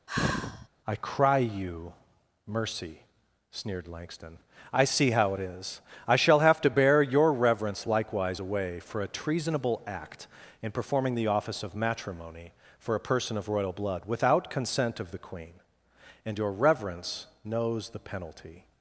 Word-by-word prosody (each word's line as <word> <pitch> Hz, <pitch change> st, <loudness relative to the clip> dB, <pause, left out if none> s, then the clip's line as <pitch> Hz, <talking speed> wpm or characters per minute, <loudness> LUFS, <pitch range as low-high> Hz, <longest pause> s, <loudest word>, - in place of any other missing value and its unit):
"I -, -, -3 dB
cry 140 Hz, 0 st, +3 dB
you 90 Hz, -8 st, -4 dB, 0.5 s
mercy," 110 Hz, -7 st, -5 dB, 0.5 s
sneered 90 Hz, -4 st, -7 dB
Langston. 85 Hz, -1 st, -14 dB, 0.3 s
"I 130 Hz, -, +6 dB
see 135 Hz, -1 st, +4 dB
how 105 Hz, -4 st, +3 dB
it 95 Hz, -, -4 dB
is! 95 Hz, 0 st, -8 dB, 0.3 s
I -, -, +6 dB
shall 155 Hz, -3 st, +7 dB
have 160 Hz, +1 st, +7 dB
to 145 Hz, -, +4 dB
bear 140 Hz, +2 st, +6 dB
your 145 Hz, +3 st, +5 dB
reverence 115 Hz, -5 st, +1 dB
likewise 110 Hz, -4 st, -1 dB
away 95 Hz, -3 st, -4 dB
for 110 Hz, -, -7 dB
a 100 Hz, -, -4 dB
treasonable 155 Hz, -6 st, -2 dB
act -, -, -10 dB, 0.3 s
in 110 Hz, -2 st, -7 dB
performing 130 Hz, 0 st, -1 dB
the 115 Hz, -2 st, 0 dB
office 105 Hz, 0 st, -1 dB
of 105 Hz, -2 st, -9 dB
matrimony 85 Hz, -7 st, -5 dB, 0.3 s
for -, -, -2 dB
a -, -, -2 dB
person 120 Hz, -4 st, -1 dB
of 105 Hz, -, -9 dB
royal 100 Hz, -3 st, -1 dB
blood 95 Hz, -2 st, -5 dB
without 115 Hz, -, +2 dB
consent 125 Hz, -3 st, -2 dB
of 90 Hz, -, -9 dB
the -, -, -9 dB
Queen. 85 Hz, 0 st, -15 dB, 0.7 s
And 110 Hz, -2 st, -5 dB
your 105 Hz, -2 st, -2 dB
reverence 100 Hz, -, 0 dB, 0.2 s
knows 115 Hz, 0 st, -3 dB
the -, -, -12 dB
penalty." -, -, -13 dB
110 Hz, 150 wpm, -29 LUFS, 95-130 Hz, 0.7 s, shall